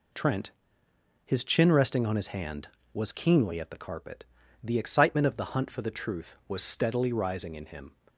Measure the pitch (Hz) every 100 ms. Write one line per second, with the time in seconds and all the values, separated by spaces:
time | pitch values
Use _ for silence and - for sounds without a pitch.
0 | _ - 151 98 - _ _ _ _ _
1 | _ _ _ 127 - - 170 151 131 131
2 | 113 107 - 98 78 73 - _ _ 104
3 | 107 - 165 170 101 85 80 - - 82
4 | - - - _ _ _ 110 117 - -
5 | 143 151 143 113 98 131 131 - 110 -
6 | - 87 - - _ 95 - - 117 120
7 | 127 117 92 95 87 80 76 71 69 _
8 | _